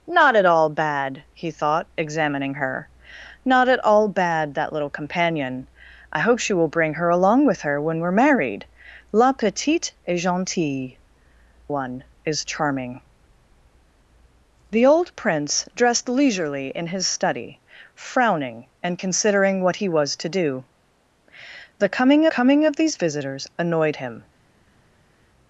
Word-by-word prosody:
"Not 325 -7 +6
at 200 -4 +6
all 160 -2 +4
bad!" 145 -3 -3
he 165 - -9
thought, 155 +3 -2
examining 150 -4 -3
her, 130 -2 -5 0.6
"not 255 0 +5
at 250 -2 +3
all 215 0 +5
bad, 170 -6 -1
that 155 - -3
little 150 -2 -4
companion! 150 -4 -3 0.4
I 155 - -2
hope 235 +3 +3
she 215 - -1
will 165 -4 +1
bring 160 -1 0
her 170 +2 -1
along 195 +11 +4
with 195 - +1
her 145 -1 -2
when 160 +2 -3
we're 175 +1 -2
married, 255 +9 +2 0.5
la 240 +5 +5
petite 270 - -1
est 175 0 -2
gentille." 165 -8 -3 0.7
One 135 -2 -6 0.2
is 155 -2 -3
charming. 130 -4 -4 1.7
The 225 +4 +3
old 325 +6 +4
prince 145 -1 -1
dressed 240 0 +2
leisurely 185 - 0
in 170 - -7
his 185 +1 -3
study, - - -2 0.3
frowning 145 - -2
and 175 0 -4
considering 195 +1 +1
what 180 -1 +1
he 205 -3 -3
was 150 -4 0
to 175 - -6
do. 145 -8 -3 1.1
The 200 -1 +2
coming 280 +8 +4
coming 280 +1 +4
of 310 -2 +2
these 320 0 0
visitors 145 -5 -5
annoyed 160 -3 0
him. 125 -6 -11
170 Hz, 135 wpm, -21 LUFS, 145-215 Hz, 1.7 s, Not